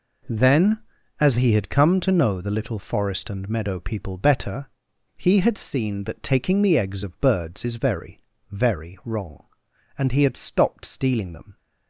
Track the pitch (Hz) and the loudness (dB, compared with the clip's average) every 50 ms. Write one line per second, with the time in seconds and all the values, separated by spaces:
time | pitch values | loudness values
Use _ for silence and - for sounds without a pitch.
0 | _ _ _ _ _ - 117 104 127 127 139 156 180 208 220 - - _ _ _ | _ _ _ _ _ -8 -2 2 4 4 6 6 4 2 2 -2 -6 _ _ _
1 | _ _ _ - 151 143 120 120 131 123 107 107 101 - - 139 147 165 185 190 | _ _ _ 2 2 2 4 4 4 4 4 2 2 2 2 4 4 4 4 2
2 | - 190 190 175 139 110 98 90 87 101 104 110 107 - 117 101 - - - 107 | 2 2 2 4 2 2 0 -2 -4 -2 -2 -2 -2 -4 -8 -8 -6 -4 -2 -2
3 | 101 101 95 - - - 101 95 95 98 110 113 101 101 95 87 - - 113 101 | -2 -2 -2 -4 -6 -6 -8 -8 -4 -4 -4 -2 -2 -2 -4 -4 -4 -4 -6 -4
4 | - 98 95 92 - 147 139 - - 113 95 127 143 _ _ _ _ _ _ _ | -6 -8 -8 0 2 2 2 2 -2 -6 -6 -8 -10 _ _ _ _ _ _ _
5 | _ _ _ - - 175 196 202 175 233 208 - - - - 131 110 107 101 101 | _ _ _ -2 0 2 2 4 2 2 0 0 -4 -2 -2 -2 -2 -2 -4 -4
6 | 101 - - _ - - 135 131 - - 190 202 202 202 170 123 98 95 98 95 | -6 -6 -8 _ -2 0 0 0 2 0 0 2 2 2 2 2 0 -2 -4 -6
7 | 98 92 _ _ - 135 110 90 85 82 90 - - 120 117 117 - 127 98 82 | -8 -8 _ _ 2 2 2 2 -2 -6 -8 -6 -4 -4 -4 -2 -2 -2 -2 -2
8 | - - - _ _ _ _ _ _ _ 101 98 120 120 98 78 78 85 95 - | -8 -14 -18 _ _ _ _ _ _ _ -4 0 0 0 0 -2 -8 -14 -16 -12
9 | _ 117 110 107 95 80 73 - - _ _ _ _ _ _ _ _ _ _ - | _ -4 -4 -4 -4 -6 -14 -18 -20 _ _ _ _ _ _ _ _ _ _ -2
10 | 135 131 - 143 143 135 131 - - - _ - - - _ _ - - - - | -2 0 2 2 2 2 0 -4 -12 -4 _ 2 2 2 _ _ -6 -6 -4 -2
11 | 127 131 127 113 98 87 85 73 - 104 - _ _ _ _ _ _ | -2 0 0 -2 -4 -6 -10 -14 -16 -20 -20 _ _ _ _ _ _